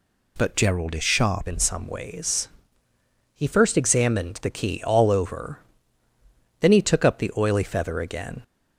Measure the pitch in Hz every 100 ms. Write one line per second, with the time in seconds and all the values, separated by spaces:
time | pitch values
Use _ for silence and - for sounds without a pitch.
0 | _ _ _ - 117 - 104 90 82 80
1 | - - 110 95 - 87 - - 87 -
2 | - - 165 - - - _ _ _ _
3 | _ _ _ _ 147 202 226 - 127 127
4 | 120 110 87 - 98 - 104 87 - 110
5 | 107 98 87 - - 147 _ _ _ _
6 | _ _ _ _ _ _ 165 208 - 160
7 | 139 - 113 - 107 101 92 95 85 85
8 | 85 85 92 85 - _ _